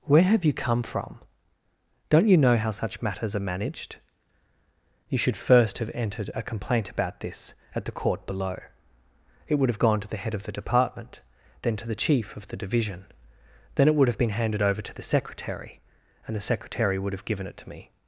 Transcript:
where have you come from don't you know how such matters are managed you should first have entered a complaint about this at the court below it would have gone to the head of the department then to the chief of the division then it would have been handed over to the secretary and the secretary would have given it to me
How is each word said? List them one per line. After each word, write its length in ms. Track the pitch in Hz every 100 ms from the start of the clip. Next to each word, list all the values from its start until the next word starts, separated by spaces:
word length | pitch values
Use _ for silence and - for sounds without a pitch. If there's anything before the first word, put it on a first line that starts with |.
where 180 | - 151
have 200 | 185 214
you 80 | 160
come 300 | - - 120
from 380 | 117 110 - - - _ _ _ _ _ _ _ _
don't 180 | 151 214
you 80 |
know 220 | 175 131 117
how 140 | 110
such 320 | 101 110 -
matters 320 | 113 - 107
are 140 | 101 98
managed 480 | 92 113 - - - _ _ _ _ _ _ _ _ _ _ _
you 100 | 127
should 180 | - 110
first 400 | - 127 110 -
have 140 | 110
entered 380 | - 113 - 104
a 80 | 110
complaint 480 | - 107 - 120 104
about 300 | - 92 -
this 340 | 92 - - - _
at 100 | 117
the 60 | 107
court 340 | - 110 90
below 340 | - 95 95 92 - _ _ _ _ _ _ _ -
it 120 | 147
would 100 | 127
have 80 | 110
gone 240 | 117 107
to 60 | 101
the 100 | 104
head 160 | 113
of 80 | 101
the 160 | 101 104
department 640 | - 123 127 - 110 - _ _ _ _
then 140 | 120
to 120 | 110 117
the 60 |
chief 420 | 110 - 139 107
of 120 | - -
the 100 | 98
division 480 | 98 120 104 90 - - - _ - - _
then 120 | - 143
it 60 |
would 140 | 151 127
have 120 | 113
been 120 | 117
handed 340 | 104 113 104
over 180 | 104 101
to 120 | -
the 100 | -
secretary 800 | - 143 - - - 90 - - _ _ _ _
and 100 | -
the 160 | 107 -
secretary 460 | 113 - - 107 95
would 140 | 98
have 140 | 95
given 200 | - 95
it 120 | 95 -
to 120 | -
me 220 | 80 - _